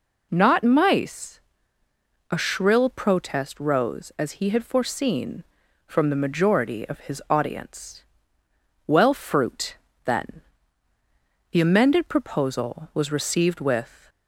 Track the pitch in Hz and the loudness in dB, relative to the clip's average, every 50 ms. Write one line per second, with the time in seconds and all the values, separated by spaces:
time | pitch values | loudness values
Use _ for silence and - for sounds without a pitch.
0 | _ _ _ _ _ _ 170 170 190 240 330 370 - 240 254 294 359 392 330 147 | _ _ _ _ _ _ 2 4 4 4 4 4 4 4 4 4 4 4 2 0
1 | - - - - - - - _ _ _ _ _ _ _ _ _ _ _ _ _ | -2 -6 -12 -16 -18 -18 -20 _ _ _ _ _ _ _ _ _ _ _ _ _
2 | _ _ _ _ _ _ 175 160 - - - - 190 196 220 240 254 262 _ - | _ _ _ _ _ _ -6 -4 -4 -4 -4 0 2 4 4 4 2 0 _ -2
3 | - 214 190 180 - - - 139 139 - - - 147 147 143 131 123 110 69 - | 0 2 2 2 0 -4 -6 -6 -6 -6 -10 -6 -2 0 2 2 0 -2 -4 -8
4 | - - _ - 151 147 - - 196 202 202 233 233 - - 254 240 - - - | -14 -16 _ -8 -8 -8 -6 -4 -4 -2 -2 -2 -4 0 -2 -2 -2 -2 -6 -4
5 | 285 254 175 123 - 90 - - - _ _ _ _ _ _ _ _ _ - 170 | -2 -2 -2 -2 -6 -8 -12 -14 -16 _ _ _ _ _ _ _ _ _ 0 0
6 | 151 147 143 139 143 139 139 156 185 214 208 147 117 113 120 107 110 - 135 - | 0 2 0 -2 -2 -4 -2 0 2 2 2 2 0 -2 -6 -10 -8 -10 -10 -12
7 | - - 139 135 - _ 151 151 143 - - - - - - - - - - - | -10 -12 -10 -12 -2 _ 0 0 0 -2 -6 -10 -12 -14 -18 -18 -18 -18 -20 -20
8 | _ _ _ _ _ _ _ _ _ _ _ _ _ _ _ _ _ - 147 160 | _ _ _ _ _ _ _ _ _ _ _ _ _ _ _ _ _ 2 4 6
9 | 208 262 277 - - - - 147 123 - - - - - - _ _ _ _ _ | 6 4 2 0 -4 -2 0 0 0 0 -4 -10 -12 -12 -12 _ _ _ _ _
10 | _ - 120 101 - - - 160 _ _ _ _ _ _ _ _ _ _ _ _ | _ -4 -4 -2 -4 -8 -18 -20 _ _ _ _ _ _ _ _ _ _ _ _
11 | _ _ _ _ _ _ _ _ _ _ - 175 160 165 185 208 247 277 285 349 | _ _ _ _ _ _ _ _ _ _ 0 2 2 4 4 6 6 6 4 2
12 | 320 _ - 294 - - - 156 139 131 131 127 120 120 - - 160 - _ 156 | 0 _ -4 -4 -4 -2 -4 -2 -2 -2 -2 -4 -6 -6 -8 -12 -18 -6 _ -4
13 | 147 143 147 143 - - - 170 170 175 170 - 139 139 123 113 120 - - _ | -2 -2 -4 -4 -4 -2 -2 0 0 0 -2 -2 -2 0 0 -2 -4 -8 -20 _
14 | _ _ _ _ _ | _ _ _ _ _